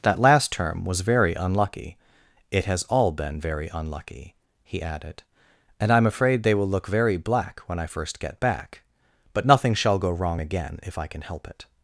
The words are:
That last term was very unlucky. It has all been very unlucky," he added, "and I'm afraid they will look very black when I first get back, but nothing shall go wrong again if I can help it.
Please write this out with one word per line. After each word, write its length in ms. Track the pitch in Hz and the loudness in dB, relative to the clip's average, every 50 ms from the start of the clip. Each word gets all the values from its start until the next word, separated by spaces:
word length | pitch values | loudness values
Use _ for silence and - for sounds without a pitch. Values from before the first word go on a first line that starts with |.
| - | 2
That 160 | 113 95 - | 2 2 6
last 320 | 120 135 147 143 - - | 6 6 6 6 4 0
term 320 | - - 90 78 80 87 87 | -4 -4 -4 -4 -4 -4 -4
was 180 | 92 90 90 | -4 -4 -2
very 320 | 92 107 120 123 104 85 85 | 0 2 4 4 4 2 2
unlucky. 600 | - 92 92 92 101 104 98 - - - 80 - _ _ _ _ _ _ _ _ _ _ _ | -2 -2 0 2 2 0 0 -2 -12 -14 -14 -16 _ _ _ _ _ _ _ _ _ _ _
It 160 | - 98 85 | -2 0 0
has 180 | 101 92 90 - | 0 -2 -2 -2
all 280 | - 117 131 120 92 | 0 2 2 2 2
been 280 | 78 76 73 73 73 76 | 0 -2 -6 -6 -6 -6
very 300 | 80 80 78 76 78 82 - | -6 -4 -4 -4 -6 -8 -8
unlucky," 600 | 82 78 78 73 73 - - - 65 67 87 _ _ _ _ _ _ _ | -8 -8 -6 -8 -10 -12 -14 -18 -18 -18 -20 _ _ _ _ _ _ _
he 180 | _ - 85 | _ -8 -8
added, 420 | 85 82 78 76 - 80 80 - _ _ _ _ _ _ _ _ _ _ _ _ | -6 -6 -8 -10 -10 -14 -16 -18 _ _ _ _ _ _ _ _ _ _ _ _
"and 120 | 107 107 | 2 4
I'm 140 | 117 117 113 | 6 6 6
afraid 380 | 110 - - 131 127 131 120 107 | 4 2 2 2 2 2 2 2
they 100 | 110 107 | 2 2
will 140 | 101 101 | 2 2
look 200 | 98 98 95 - | 0 0 -2 -2
very 300 | - 98 110 117 117 95 | -2 0 0 2 2 0
black 420 | 87 - 107 117 123 85 - - - - | -2 -2 -2 -2 -2 -2 -4 -12 -16 -10
when 120 | - 87 85 | -8 -6 -6
I 80 | 82 | -6
first 320 | 80 - 80 80 - - - | -6 -6 -8 -8 -8 -8 -8
get 200 | - 73 - _ | -10 -10 -6 _
back, 420 | - 123 98 - - - - - _ _ _ _ _ _ _ _ _ _ _ | -2 -2 -2 -2 -8 -16 -20 -20 _ _ _ _ _ _ _ _ _ _ _
but 120 | 107 104 | -2 6
nothing 280 | 135 143 131 - 123 110 | 6 6 6 6 0 0
shall 260 | - - 113 98 95 | 2 2 2 2 2
go 100 | 98 90 | 0 -2
wrong 320 | 85 85 92 87 85 82 | -2 -2 -2 -2 -2 -4
again 400 | 80 76 92 90 76 - - - | -4 -4 -4 -4 -4 -6 -10 -10
if 160 | - 95 - | -12 -10 -8
I 100 | 82 80 | -8 -10
can 140 | 80 - 78 | -8 -10 -12
help 240 | 73 - 87 71 - | -10 -10 -12 -12 -12
it. 180 | - - - - _ _ _ | -16 -18 -18 -20 _ _ _